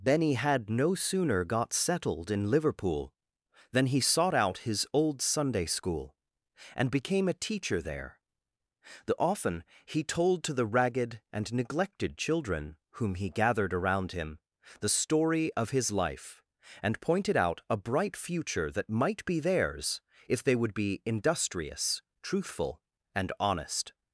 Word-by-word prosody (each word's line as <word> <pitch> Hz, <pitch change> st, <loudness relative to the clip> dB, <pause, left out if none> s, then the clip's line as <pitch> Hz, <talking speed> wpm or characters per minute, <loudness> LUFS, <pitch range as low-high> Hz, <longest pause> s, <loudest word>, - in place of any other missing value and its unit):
Benny 150 Hz, +2 st, +4 dB
had 135 Hz, -3 st, +1 dB
no 135 Hz, -, +2 dB
sooner 175 Hz, -, +1 dB
got 115 Hz, +6 st, -1 dB
settled 160 Hz, -, +1 dB
in 100 Hz, 0 st, 0 dB
Liverpool 100 Hz, -, +1 dB, 0.6 s
than 130 Hz, +2 st, +4 dB
he 135 Hz, 0 st, +2 dB
sought 165 Hz, +9 st, +5 dB
out 95 Hz, -1 st, +3 dB
his 105 Hz, -4 st, 0 dB
old 150 Hz, -2 st, +2 dB
Sunday 130 Hz, -, +2 dB
school, 80 Hz, -, -2 dB, 0.6 s
and 125 Hz, +1 st, +1 dB
became 190 Hz, +8 st, +1 dB
a 170 Hz, -, +1 dB
teacher 195 Hz, -, -2 dB
there; 70 Hz, -6 st, -9 dB, 0.8 s
the -, -, 0 dB
often 85 Hz, -1 st, 0 dB, 0.2 s
he 155 Hz, -, -2 dB
told 170 Hz, +3 st, +2 dB
to 155 Hz, -, -1 dB
the 125 Hz, -3 st, +1 dB
ragged 120 Hz, 0 st, +1 dB
and 105 Hz, +2 st, -4 dB
neglected 155 Hz, +11 st, -2 dB
children 80 Hz, -, -2 dB
whom 105 Hz, -7 st, -3 dB
he 100 Hz, +1 st, -4 dB
gathered 95 Hz, +1 st, +2 dB
around 95 Hz, 0 st, 0 dB
him 80 Hz, -3 st, -7 dB, 0.4 s
the 105 Hz, -, -2 dB
story 160 Hz, +6 st, +3 dB
of 115 Hz, -2 st, -2 dB
his 130 Hz, -6 st, +2 dB
life, 90 Hz, -9 st, -3 dB, 0.4 s
and 110 Hz, -, -1 dB
pointed 195 Hz, +5 st, +1 dB
out 85 Hz, -1 st, +3 dB
a 115 Hz, -, +3 dB
bright 140 Hz, -, -1 dB
future 165 Hz, -, -3 dB
that -, -, -4 dB
might 135 Hz, -, 0 dB
be 180 Hz, -3 st, 0 dB
theirs 180 Hz, +3 st, +1 dB, 0.3 s
if 125 Hz, -2 st, 0 dB
they 135 Hz, -3 st, +4 dB
would 115 Hz, -3 st, -1 dB
be 100 Hz, -3 st, -2 dB
industrious, 110 Hz, -2 st, 0 dB, 0.2 s
truthful, -, -, -4 dB, 0.3 s
and -, -, -2 dB
honest. -, -, -1 dB
125 Hz, 145 wpm, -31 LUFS, 100-160 Hz, 0.8 s, sought